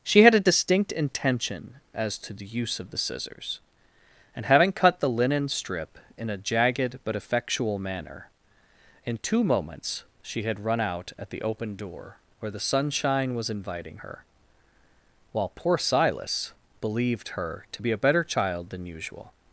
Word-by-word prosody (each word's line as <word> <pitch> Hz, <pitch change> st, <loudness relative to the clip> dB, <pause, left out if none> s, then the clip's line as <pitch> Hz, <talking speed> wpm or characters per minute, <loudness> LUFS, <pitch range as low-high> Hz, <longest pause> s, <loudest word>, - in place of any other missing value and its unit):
She 210 Hz, +1 st, +9 dB
had 235 Hz, 0 st, +12 dB
a 220 Hz, -, +8 dB
distinct 185 Hz, +1 st, +4 dB
intention 130 Hz, -5 st, -2 dB, 0.2 s
as 110 Hz, -3 st, -3 dB
to -, -, -10 dB
the 100 Hz, 0 st, -12 dB
use 115 Hz, +3 st, -3 dB
of -, -, -11 dB
the -, -, -12 dB
scissors; -, -, -4 dB, 0.8 s
and -, -, -8 dB
having 155 Hz, +8 st, +8 dB
cut 180 Hz, -1 st, +5 dB
the 140 Hz, -, +2 dB
linen 130 Hz, +4 st, +1 dB
strip 90 Hz, -, -4 dB, 0.2 s
in 115 Hz, 0 st, -6 dB
a 100 Hz, -2 st, -5 dB
jagged 125 Hz, +5 st, +1 dB
but 110 Hz, -, -3 dB
effectual 115 Hz, 0 st, -1 dB
manner, 95 Hz, -8 st, -8 dB, 0.8 s
in 115 Hz, -1 st, -4 dB
two 230 Hz, -, +1 dB
moments 85 Hz, -, -1 dB, 0.2 s
she 115 Hz, -, -6 dB
had 110 Hz, -1 st, -4 dB
run 115 Hz, +1 st, +1 dB
out 90 Hz, -5 st, -3 dB
at -, -, -11 dB
the -, -, -8 dB
open 110 Hz, -1 st, -4 dB
door 100 Hz, -3 st, -12 dB, 0.2 s
where 110 Hz, -, -6 dB
the 105 Hz, -, -10 dB
sunshine 135 Hz, +1 st, +1 dB
was 115 Hz, -1 st, -2 dB
inviting 95 Hz, -5 st, -8 dB
her, -, -, -14 dB, 1.1 s
while -, -, -2 dB
poor -, -, +2 dB
Silas -, -, +1 dB, 0.3 s
believed 115 Hz, 0 st, -2 dB
her -, -, -7 dB
to -, -, -9 dB
be 120 Hz, -, 0 dB
a 110 Hz, -, +1 dB
better 145 Hz, +10 st, +4 dB
child 90 Hz, -, -2 dB
than 90 Hz, -1 st, -9 dB
usual. 80 Hz, -2 st, -11 dB
115 Hz, 165 wpm, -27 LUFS, 100-135 Hz, 1.1 s, had